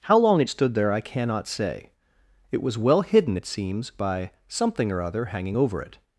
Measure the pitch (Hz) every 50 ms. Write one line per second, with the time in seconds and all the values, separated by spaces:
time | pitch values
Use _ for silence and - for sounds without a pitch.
0 | - - 208 226 233 220 202 165 135 - - - 139 127 113 110 104 104 101 107
1 | - - - 131 120 120 110 104 - - - - 107 90 62 - - _ _ _
2 | _ _ _ _ _ _ _ _ _ _ - 117 - 131 110 113 107 127 151 190
3 | 185 - - 220 180 131 95 90 - - - - 101 92 95 107 120 - _ -
4 | 101 98 92 92 92 90 _ _ _ _ - - 233 226 226 - 120 104 95 90
5 | 87 87 90 110 120 107 104 98 92 95 101 120 139 123 95 73 - - - _
6 | _ _ _